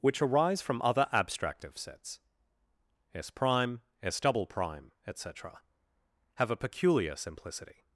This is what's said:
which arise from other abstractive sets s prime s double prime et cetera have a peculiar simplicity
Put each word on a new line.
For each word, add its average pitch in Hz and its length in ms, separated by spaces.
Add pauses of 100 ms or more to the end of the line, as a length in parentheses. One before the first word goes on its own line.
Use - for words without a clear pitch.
which 135 200
arise 151 400
from 120 200
other 123 320
abstractive - 640
sets - 420 (920)
s - 160
prime 123 520 (200)
s 92 180
double 117 280
prime 85 440 (160)
et 101 100
cetera - 440 (720)
have 117 160
a 117 60
peculiar 113 580
simplicity - 680 (120)